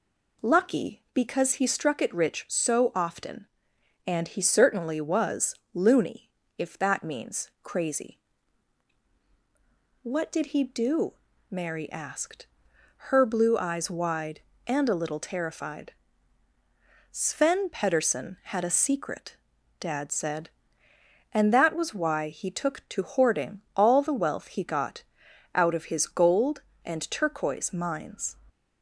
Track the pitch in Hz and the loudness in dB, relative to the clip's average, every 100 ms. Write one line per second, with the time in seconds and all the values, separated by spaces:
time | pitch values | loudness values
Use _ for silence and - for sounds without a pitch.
0 | _ _ _ _ 220 330 359 143 185 - | _ _ _ _ 2 2 2 -4 -4 -8
1 | _ - 240 269 262 - 254 - 294 294 | _ -2 0 0 0 2 0 2 0 0
2 | 285 175 156 - - - - 233 247 190 | -2 0 -2 -2 -6 -2 2 2 2 0
3 | 170 - - - - _ _ _ _ _ | -2 -6 -14 -14 -18 _ _ _ _ _
4 | - 170 170 - - - 262 202 165 156 | -2 -2 -2 -2 2 6 6 4 -4 -4
5 | 147 196 202 107 - - _ - 196 262 | 0 0 0 -2 -6 -6 _ 2 4 6
6 | 175 - _ _ _ - 175 - 196 190 | 2 -6 _ _ _ -10 -10 -2 0 0
7 | 165 127 - - - _ - 185 160 147 | -4 -8 -8 -10 -10 _ -6 -4 -4 -6
8 | - _ _ _ _ _ _ _ _ _ | -10 _ _ _ _ _ _ _ _ _
9 | _ _ _ _ _ _ _ _ _ _ | _ _ _ _ _ _ _ _ _ _
10 | 233 285 320 330 294 294 277 - 233 320 | -4 -4 -2 -2 0 -2 -2 0 0 0
11 | 190 _ _ _ _ 180 170 160 156 160 | -2 _ _ _ _ -6 -4 -6 -8 -10
12 | 143 - - - - _ _ _ _ _ | -10 -10 -12 -14 -20 _ _ _ _ _
13 | - 262 240 220 226 226 180 170 165 170 | 2 4 4 4 4 2 0 -4 -4 -2
14 | 170 160 156 156 _ _ - 269 269 175 | -2 -2 -6 -12 _ _ -2 0 2 0
15 | 160 151 - 180 165 - 147 151 - _ | -2 -4 -6 -4 -4 -6 -10 -10 -16 _
16 | _ _ _ _ _ _ _ _ _ _ | _ _ _ _ _ _ _ _ _ _
17 | _ - - - 311 370 381 - 202 165 | _ -6 -6 2 4 4 -2 -2 0 2
18 | - 131 131 185 - 190 180 - - 277 | 0 -4 -8 -14 -8 -4 -2 -2 0 -2
19 | - - - - _ _ _ _ 175 147 | -4 -12 -14 -20 _ _ _ _ -6 -6
20 | 143 - 151 151 160 _ _ _ _ _ | -6 -6 -4 -6 -10 _ _ _ _ _
21 | _ _ _ 214 214 240 311 330 330 202 | _ _ _ 2 4 6 4 2 -4 -2
22 | 165 156 156 - 185 - 277 269 _ - | 0 0 -4 -6 -8 -2 -4 -4 _ -6
23 | 180 - 254 175 127 - _ - 214 269 | -2 2 4 2 -4 -10 _ 4 6 6
24 | 285 262 160 - - - 170 151 135 - | 4 0 0 -2 -8 -8 -4 -2 -4 -8
25 | _ _ - - _ - 170 165 - 160 | _ _ -20 -20 _ 2 4 2 -4 -4
26 | - - 175 185 269 302 _ _ - 160 | -2 4 6 6 2 -2 _ _ -8 -8
27 | - - 302 - 156 - - 175 175 156 | -6 -2 -2 0 -4 -4 -6 -4 -4 -6
28 | - - - - - _ _ _ | -10 -10 -12 -12 -20 _ _ _